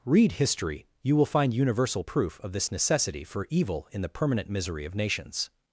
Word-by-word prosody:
Read 200 - +7
history, 95 - -1 0.2
you 140 +3 +3
will 150 -1 +6
find 145 -5 +2
universal 125 0 +1
proof - - -2
of - - -10
this - - 0
necessity - - +2
for 100 - -7
evil 175 +1 -1
in 100 - -6
the 90 - -4
permanent 125 -10 -1
misery 90 -7 -4
of 90 - -10
nations. 105 -1 -2
120 Hz, 190 wpm, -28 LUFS, 100-145 Hz, 0.2 s, Read